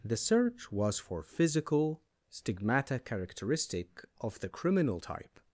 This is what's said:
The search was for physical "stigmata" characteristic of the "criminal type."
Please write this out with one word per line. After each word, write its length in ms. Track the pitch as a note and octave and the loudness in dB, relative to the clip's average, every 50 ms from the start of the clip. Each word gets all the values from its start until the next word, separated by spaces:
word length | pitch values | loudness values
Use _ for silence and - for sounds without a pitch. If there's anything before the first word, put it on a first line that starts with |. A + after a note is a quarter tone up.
| - | -2
The 140 | G#2+ A2+ | -2 -4
search 540 | - - - A3 A#3+ B3 A#3+ A#3+ - - - | -2 2 4 4 4 4 2 -2 -6 -12 -4
was 260 | G#2 G2+ G#2 G#2 G#2 | -2 0 2 2 0
for 260 | - - - F#2 D#2+ | -2 -6 -6 -6 -8
physical 800 | D2+ - - - E3+ D#3+ D3 D#3 D3+ - D#3 D3 D#3 D#3 D#3 - _ _ _ _ _ _ | -8 -8 2 2 2 4 4 0 0 2 2 2 2 2 -2 -6 _ _ _ _ _ _
"stigmata" 720 | - - _ - G2+ F2+ G2+ G#2+ A#2+ C3+ C3+ - C#3 A#2+ | -20 -8 _ -4 -4 0 0 2 2 2 2 0 -4 -4
characteristic 1000 | - - A#2 G2 F#2 F#2 - - F#2+ G#2+ D3+ D#3+ - - - F2+ F2 - _ - - _ _ _ | -4 -4 -4 -4 -4 -6 -8 -6 -2 -2 0 0 -2 -4 -4 -6 -6 -8 _ -20 -20 _ _ _
of 180 | - A2 - - | -6 -6 -6 -6
the 80 | - | -10
"criminal 540 | F#2+ - - - F3 G3 F#3+ D#3+ B2+ F#2 | -10 -8 -2 0 2 4 4 4 2 0
type." 420 | F2 - - E2+ E2 D#2+ - _ - _ _ | -2 -6 -8 -10 -10 -10 -14 _ -20 _ _